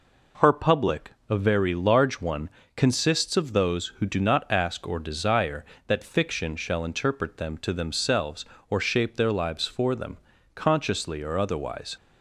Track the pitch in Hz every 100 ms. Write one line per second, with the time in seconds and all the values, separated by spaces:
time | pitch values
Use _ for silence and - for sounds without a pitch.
0 | _ _ _ - 151 - 156 160 98 76
1 | - _ _ 107 101 104 95 87 95 120
2 | 135 - 85 76 78 - _ - 131 123
3 | 156 160 - 196 143 104 90 87 - -
4 | 98 95 98 139 - 98 85 - - 85
5 | 78 76 104 113 85 71 - - - 104
6 | - - 160 - 82 78 - 85 82 82
7 | 139 139 82 - 80 78 - 87 82 -
8 | - 120 76 78 - - _ 101 - 123
9 | 113 - 113 101 85 80 - - 127 123
10 | - - _ _ _ - 156 156 - 95
11 | - 78 73 87 101 80 65 50 - -
12 | _ _